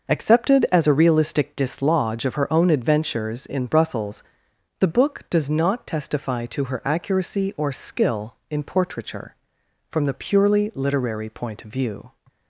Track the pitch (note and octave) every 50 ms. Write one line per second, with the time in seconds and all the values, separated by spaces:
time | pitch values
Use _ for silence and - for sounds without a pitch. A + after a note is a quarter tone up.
0 | _ - C#3+ - - - - - - - C4+ C4+ B3+ - - E3+ D3+ D#3 C#3+ C#3
1 | E3 E3+ D#3+ D#3 D3+ - - - C#3 - _ - C#3 B2 - - C#3 D3 E3 D#3
2 | A#2+ A2 A2 A#2+ - C3 - D3 C#3+ - D3+ E3 F3 F3+ D#3+ C3 A#2 C#3+ D3+ D3+
3 | D#3 - - A#2 G#2+ A2 A2+ B2+ - - D3 C#3 B2+ A#2 - D#3 E3 - - A#2
4 | G#2 G2+ G#2+ - _ _ _ _ _ _ _ _ _ _ _ _ F#3+ E3 - A#3
5 | C4+ D4 - - - _ - E3 C#3+ C3+ D3+ D#3 E3 F#3 A3 A#3+ _ - - D3+
6 | - - - C#3 - - B2+ A#2+ A#2+ A#2+ - - C#3 A#2+ B2+ - - - D3+ E3+
7 | - - F#3+ F#3+ F3+ - - G3+ G3 F#3+ - - D3+ C#3+ C3+ - - - - -
8 | A3 D3 A#2 G#2 G#2+ A2+ _ _ _ _ D3+ D3 C#3+ - - F#3+ F3+ - - -
9 | - - - G2+ - - _ _ _ _ _ _ _ _ _ _ _ _ - D#3
10 | D3 C#3+ C3 _ - - G3+ G3 G3+ G3+ G#3 G#3 G#3 - _ C3+ C3+ C#3 C#3 C#3
11 | B2 A#2 A2 G#2+ G#2+ A2 _ - B2+ A2+ G#2+ - - G#2+ A#2+ C3 C3 A2+ G2+ F#2+
12 | - - _ _ _ _ _ _ _